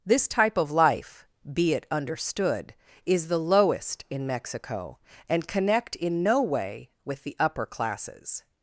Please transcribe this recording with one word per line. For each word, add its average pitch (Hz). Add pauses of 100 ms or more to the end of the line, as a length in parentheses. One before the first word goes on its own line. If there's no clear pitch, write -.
This 254
type 220
of 151
life, 151 (260)
be 165
it 127
understood, 151 (320)
is 175
the 170
lowest 170
in 135
Mexico, 117 (320)
and 170
connect 202
in 170
no 226
way 123 (120)
with 139
the 147
upper 156
classes. - (180)